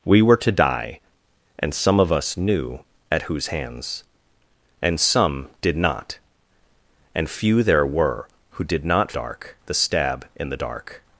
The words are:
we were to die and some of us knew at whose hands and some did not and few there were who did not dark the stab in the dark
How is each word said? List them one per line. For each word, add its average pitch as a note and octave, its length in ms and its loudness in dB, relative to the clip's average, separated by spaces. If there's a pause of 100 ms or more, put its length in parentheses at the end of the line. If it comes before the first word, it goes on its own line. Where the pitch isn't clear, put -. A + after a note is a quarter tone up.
we G#2 180 6
were A#2 160 8
to - 140 0
die C2 480 0 (600)
and D#2 140 -4
some G2 260 2
of F2+ 120 4
us D2+ 260 -2
knew E2+ 440 -2 (300)
at D#2+ 120 -2
whose D2+ 240 -6
hands B1 560 -8 (760)
and E2+ 180 0
some C#2+ 500 0 (120)
did D#2+ 160 0
not D#2+ 400 -2 (960)
and D#2+ 160 -2
few A2 320 2
there E2 240 4
were C#2+ 440 -2 (220)
who - 120 -6
did D#2 200 -2
not F2 280 0
dark - 560 -10
the F2 80 -6
stab C2+ 520 -2 (100)
in D2+ 120 -6
the C2+ 80 -6
dark - 460 -10 (160)